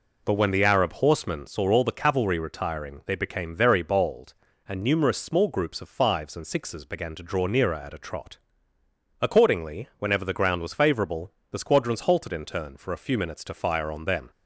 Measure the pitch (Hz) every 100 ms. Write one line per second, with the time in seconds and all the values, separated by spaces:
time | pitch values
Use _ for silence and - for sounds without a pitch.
0 | _ _ - 104 104 95 101 98 87 -
1 | 139 151 - 78 69 - 95 117 117 -
2 | 151 135 104 87 80 - 87 78 73 71
3 | - 90 98 107 82 82 120 98 80 98
4 | 85 60 64 _ _ _ - 95 110 160
5 | 143 - - 170 202 110 85 - 101 -
6 | 120 85 76 87 80 - - 80 71 78
7 | 85 80 85 95 90 123 110 78 71 78
8 | - 76 - - _ _ _ _ _ _
9 | _ _ 123 214 226 95 78 80 123 _
10 | 104 101 92 92 95 87 85 - 151 123
11 | 87 82 90 _ _ 104 - 143 120 113
12 | - 175 - 85 76 87 76 67 - 87
13 | - 120 85 76 - - 90 80 78 78
14 | 85 85 62 _